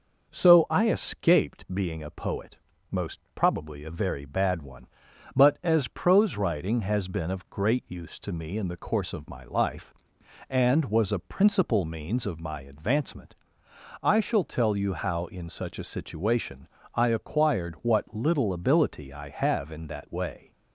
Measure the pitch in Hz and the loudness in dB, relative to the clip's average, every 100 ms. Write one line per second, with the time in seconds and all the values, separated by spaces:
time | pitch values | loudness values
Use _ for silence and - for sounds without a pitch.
0 | _ _ _ - 180 175 - 160 226 120 | _ _ _ 4 10 10 8 2 2 0
1 | - - - 175 85 - - 92 90 80 | -2 0 4 4 4 -10 -6 -2 -2 -2
2 | 76 - 101 73 - - _ _ _ 92 | -8 -6 -4 -4 -6 -20 _ _ _ -4
3 | 87 - _ - 180 110 78 73 76 82 | -4 -8 _ 0 0 0 -6 -8 -8 -2
4 | 95 73 71 82 95 90 71 62 - _ | -2 -2 -4 0 0 0 -6 -14 -18 _
5 | - - - 127 143 - - 160 135 - | -20 -20 -6 4 4 4 0 0 0 -2
6 | 180 190 214 104 95 76 87 117 98 104 | 4 4 4 0 -2 -2 -2 -2 0 0
7 | 92 90 82 92 - - 101 123 _ 90 | 0 -2 -2 -4 -6 -2 0 0 _ -8
8 | 80 - - 82 80 101 95 87 - - | -8 -10 -6 -4 -4 -4 -4 -6 -2 -2
9 | 80 80 73 65 60 98 95 - - _ | -2 -8 -10 -14 -6 -2 -2 -2 -16 _
10 | _ _ - - - 131 123 147 131 110 | _ _ -20 -20 -4 0 4 2 2 2
11 | 104 95 _ - 202 - - 107 82 80 | 2 -2 _ 2 4 4 2 2 2 -4
12 | 78 123 - 82 80 76 67 69 90 143 | -2 -2 -2 -4 -6 -6 -10 -6 0 0
13 | 139 - - - _ _ _ - - - | 0 -12 -16 -20 _ _ _ -20 -20 -4
14 | 143 214 - 220 156 - 113 101 98 90 | 0 0 2 0 0 0 2 2 0 -2
15 | 98 85 87 92 82 - 87 - 90 95 | -2 -2 -4 -6 -8 -6 -8 -6 -6 -8
16 | - 80 98 120 - 67 71 _ - - | -8 -4 0 0 -2 -12 -16 _ -8 0
17 | 120 113 - 151 156 110 87 85 117 107 | 0 0 -2 0 2 0 -4 -4 0 0
18 | - 104 135 160 107 90 90 165 143 - | 0 -4 0 2 0 0 2 2 2 -2
19 | 69 71 73 - 143 110 76 80 80 73 | -12 -10 -12 -4 -2 -2 -4 -8 -6 -8
20 | - 87 87 - - _ _ | -6 -4 -4 -6 -20 _ _